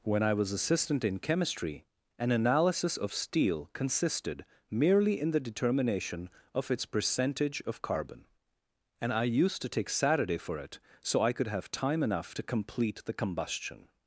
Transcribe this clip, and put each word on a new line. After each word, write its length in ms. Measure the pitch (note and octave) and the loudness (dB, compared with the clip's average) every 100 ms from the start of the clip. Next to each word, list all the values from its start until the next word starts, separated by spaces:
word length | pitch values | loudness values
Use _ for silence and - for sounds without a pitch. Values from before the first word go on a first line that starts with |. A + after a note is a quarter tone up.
When 200 | A2 G#2 | 0 2
I 100 | G#2+ | 4
was 180 | G#2 G2+ | 2 0
assistant 520 | G2 - E3 - C#3+ | -2 2 0 2 0
in 160 | G#2+ F#2+ | 0 -2
chemistry 680 | - E3+ F3+ - E2+ D2 _ _ _ _ | 0 0 0 -2 -6 -6 _ _ _ _
an 140 | B2 | 0
"analysis" 680 | A#2+ A#2 C#3+ F3+ F3 F3 - | 4 4 4 4 2 -2 -2
of 160 | G2+ | -4
steel 560 | - - E3 A2+ D#2+ D2 | -4 -2 2 2 0 -6
consisted 720 | - C3 - E3 - E2+ - - _ _ | -4 -2 0 0 -2 -6 -8 -12 _ _
merely 540 | G#2+ D#3 G3+ G#3 G3+ | 2 4 6 4 2
in 80 | D#3+ | 0
the 100 | D#3 | 0
determination 920 | B2 G#2+ B2 C3+ B2 G2 - F2 F2+ - _ | -2 -2 0 2 2 0 -2 -8 -10 -14 _
of 160 | C3 - | -6 -2
its 160 | C3 - | -4 0
percentage 760 | G#2+ - - C3 C#3 D3 C#3 - | 0 0 0 0 0 -2 -2 -8
of 160 | - | -8
carbon, 420 | - E2 C#2+ - - _ _ _ _ _ _ _ | -4 -2 -4 -12 -20 _ _ _ _ _ _ _
and 140 | A#2+ | -2
I 240 | A2+ A#2+ A#2 | 0 2 4
used 240 | F#3+ - | 2 0
to 80 | B2+ | -4
take 220 | - G2+ | -2 -2
Saturday 480 | - C#3 D#3 F#2+ E2+ | 0 2 2 2 -2
for 180 | - D#2 | -2 -6
it 220 | C#2 - _ - | -8 -16 _ -12
so 200 | - C3+ | -2 2
I 120 | A2+ | 2
could 140 | A#2+ A2+ | 2 -2
have 220 | G#2 - | -2 -6
time 320 | - C3+ D#3+ | -2 0 0
enough 340 | B2+ F2+ - | 0 0 -2
to 100 | - | -8
complete 580 | - A#2 - - A2+ - - | -2 -2 -2 0 -2 -2 -8
the 80 | |
combustion. 760 | - G#2+ E2+ - - - G#1 - _ | -4 -2 -2 -4 -6 -8 -14 -20 _